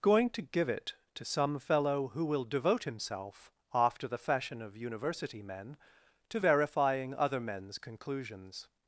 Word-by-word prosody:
Going 220 +4 +7
to 225 - -5
give 170 -5 0
it - - -3 0.2
to - - -9
some 145 0 +1
fellow 140 -1 +2
who 165 +2 0
will 150 -3 0
devote 160 - +2
himself, 100 -3 -7 0.2
after 120 +1 +3
the 120 -1 -4
fashion 120 -1 -1
of 105 -2 -11
university 120 +2 -5
men, 100 +9 -11 0.5
to 225 - -2
verifying 145 -7 +4
other 140 -3 +1
men's 100 -3 -7
conclusions?" 110 -6 -9
135 Hz, 150 wpm, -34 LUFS, 110-150 Hz, 0.5 s, Going